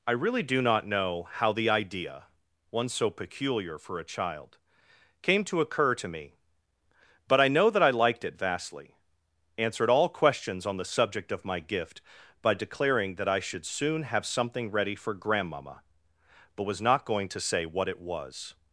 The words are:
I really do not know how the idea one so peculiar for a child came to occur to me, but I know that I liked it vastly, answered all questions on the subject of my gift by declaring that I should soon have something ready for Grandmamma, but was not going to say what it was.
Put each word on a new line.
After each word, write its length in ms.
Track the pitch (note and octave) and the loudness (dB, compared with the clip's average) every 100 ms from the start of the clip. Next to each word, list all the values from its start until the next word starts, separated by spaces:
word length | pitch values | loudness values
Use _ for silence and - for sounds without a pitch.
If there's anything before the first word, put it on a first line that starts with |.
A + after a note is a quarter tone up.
| - | -2
I 60 | |
really 280 | A#2+ F#3+ B3 | 0 0 -2
do 220 | C#3+ C3 | 0 2
not 240 | B2 A2 G2+ | 4 2 2
know 400 | G2+ F#2 F2 E2+ | 0 0 -2 -6
how 240 | - A2+ | 0 2
the 160 | G#2 A2 | 2 2
idea 540 | G#2+ G2 F#2+ D2+ C2+ - _ _ _ _ | 2 0 -6 -8 -10 -18 _ _ _ _
one 180 | A2+ B2 | -4 -4
so 220 | - A2+ | 0 0
peculiar 680 | - G2 - C#3 A#2 F2+ D2+ | 0 -12 -4 -2 -2 -4 -10
for 220 | - F2 | -8 -8
a 60 | |
child 520 | E2 - F2+ D#2 C#2 _ _ _ _ _ _ _ | -8 -4 -4 -6 -14 _ _ _ _ _ _ _
came 220 | - G3 | 0 0
to 180 | G3 F3 | 2 -2
occur 320 | D3+ - C#3+ | 0 2 2
to 120 | A#2+ F#2 | 2 -4
me, 260 | E2 C#2+ _ _ _ _ _ _ _ _ _ _ | -8 -12 _ _ _ _ _ _ _ _ _ _
but 120 | C3+ | 4
I 80 | C3+ | 6
know 220 | D3 G#3+ | 6 4
that 140 | G#3 | 6
I 80 | D3+ | 6
liked 320 | A#2+ A#2 A#2 | 6 4 4
it 160 | F2+ D2+ | -8 -4
vastly, 560 | F#2+ F2 - D2+ C#2+ _ _ _ _ _ _ - | -2 -2 -6 -14 -18 _ _ _ _ _ _ -4
answered 320 | A2+ - A#2 | -4 0 4
all 180 | C3 F3 | 4 4
questions 580 | - D3+ - - F#2 | 4 4 4 -6 -6
on 120 | G2 F#2+ | -4 -4
the 80 | |
subject 480 | F2+ - A2+ G#2 - | -4 0 0 -2 -6
of 120 | G2 | -8
my 140 | F#2+ F2+ | -4 -6
gift 420 | E2 G2 E2 - _ - - _ | -4 -6 -6 -14 _ -20 -20 _
by 120 | A2 | 0
declaring 640 | G2+ G#2+ - C#3 B2+ G2 | 0 -4 -2 0 2 0
that 120 | F2+ G2 | -2 0
I 140 | F#2+ | 0
should 240 | - F#2 | -2 -10
soon 380 | - - D3 D#3+ | -10 -4 -2 -2
have 220 | C#3+ G#2+ | -2 -2
something 460 | - - A#2+ - A2+ | -2 -4 -2 -4 -4
ready 240 | G#2 G2+ | -2 -2
for 180 | G2+ - | -4 -8
Grandmamma, 680 | G2 G#2+ G#2+ F2 C#2+ C#2 C2+ _ _ _ _ _ - _ | -6 -2 -2 -2 -8 -12 -18 _ _ _ _ _ -20 _
but 120 | - G2+ | -6 -4
was 140 | F#2+ | 0
not 240 | A2+ C#3 | 2 2
going 220 | - G#2 G2 | 2 -2 -2
to 120 | F#2+ | -6
say 240 | - F#2+ | -2 -2
what 240 | E2 F2 F#2+ | -2 -2 -2
it 100 | F2 | -4
was. 560 | F2 E2 C2+ - - - _ | -8 -8 -8 -14 -16 -18 _